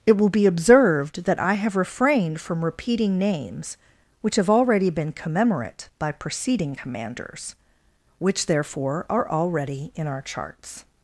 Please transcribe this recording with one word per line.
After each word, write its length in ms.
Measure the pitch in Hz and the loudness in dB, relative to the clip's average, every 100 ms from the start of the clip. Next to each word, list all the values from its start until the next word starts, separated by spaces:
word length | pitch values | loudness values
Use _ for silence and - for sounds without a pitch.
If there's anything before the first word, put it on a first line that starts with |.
It 120 | - 208 | 4 4
will 120 | 208 | 4
be 160 | 214 | 4
observed 800 | 202 170 160 254 233 151 143 - | 4 4 6 8 8 2 -2 -4
that 140 | 175 170 | -2 0
I 140 | 175 | 0
have 220 | 202 220 | 0 0
refrained 680 | 190 180 - 269 294 165 156 | -2 -2 0 2 2 0 -4
from 240 | - 165 | -6 -2
repeating 520 | 165 - - 233 214 185 | -2 -4 -4 0 0 2
names 600 | 202 170 107 131 - - _ _ _ _ | 0 -2 -6 -10 -12 -14 _ _ _ _
which 140 | 214 | -2
have 140 | - 190 | 0 4
already 400 | 220 247 208 185 | 4 4 2 2
been 220 | 165 151 | 0 -6
commemorate 760 | - 165 160 240 160 110 - - _ | -6 -4 0 2 0 -6 -12 -20 _
by 120 | 151 | -8
preceding 640 | - 156 - - 247 151 | -6 -10 -6 -2 -2 -2
commanders, 840 | 135 135 113 113 123 - - - - _ _ _ _ _ _ | -6 -10 -8 -8 -10 -14 -14 -16 -18 _ _ _ _ _ _
which 280 | 180 190 - | -2 0 0
therefore 600 | 151 147 151 135 147 - | 0 0 -4 -4 -4 -2
are 200 | 220 - | -2 0
already 600 | 160 180 160 139 135 147 - | 0 0 -2 -4 -8 -10 -6
in 120 | 151 | -6
our 140 | 135 | -6
charts. 600 | - - 76 - - - _ _ | -8 -10 -10 -12 -18 -18 _ _